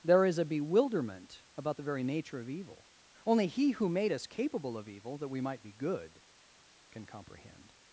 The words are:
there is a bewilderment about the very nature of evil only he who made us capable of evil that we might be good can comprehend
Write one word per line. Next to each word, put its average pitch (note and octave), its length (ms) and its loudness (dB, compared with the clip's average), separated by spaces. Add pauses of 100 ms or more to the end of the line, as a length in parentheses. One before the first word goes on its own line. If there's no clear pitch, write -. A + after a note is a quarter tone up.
there F3+ 220 8
is F3 120 2
a E3 80 2
bewilderment D3+ 1000 0 (120)
about D3 220 -4
the D3 60 -10
very C#3 200 -2
nature C#3+ 360 -4
of A#2 100 -8
evil D#3+ 400 -12 (360)
only A3 220 4
he C4+ 240 2
who G3+ 180 0
made F#3+ 220 2
us C3+ 160 -4
capable D#3 500 -4
of G#2+ 100 -8
evil G#2+ 300 -10
that D3 100 -6
we C3+ 140 -4
might C3+ 200 -4
be G#2 120 -16
good A2 480 -6 (720)
can A2 140 -12
comprehend E2+ 680 -18 (200)